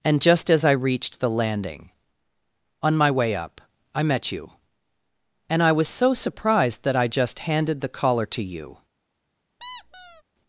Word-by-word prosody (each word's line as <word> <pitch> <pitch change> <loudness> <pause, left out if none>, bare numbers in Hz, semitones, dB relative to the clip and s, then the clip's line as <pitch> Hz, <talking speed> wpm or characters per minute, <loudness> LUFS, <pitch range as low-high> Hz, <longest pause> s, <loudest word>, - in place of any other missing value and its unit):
And 150 -2 +2
just 170 +1 +4
as 160 -1 +4
I 145 - +7
reached 130 -2 -1
the 125 - 0
landing 105 -8 -4 0.9
on 155 0 +2
my 150 -1 +4
way 120 -5 0
up 85 -4 -9 0.3
I 150 - -2
met 145 -5 0
you, - - -10 1.0
and 165 +1 +1
I 160 -1 +5
was 160 0 +1
so 255 +7 +1
surprised 205 - 0
that 135 -1 0
I 125 -1 +2
just 125 +1 -2
handed 155 -2 -2
the 135 - -4
collar 125 -5 0
to 110 - -5
you." 85 -5 -12
135 Hz, 155 wpm, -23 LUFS, 115-155 Hz, 1.0 s, I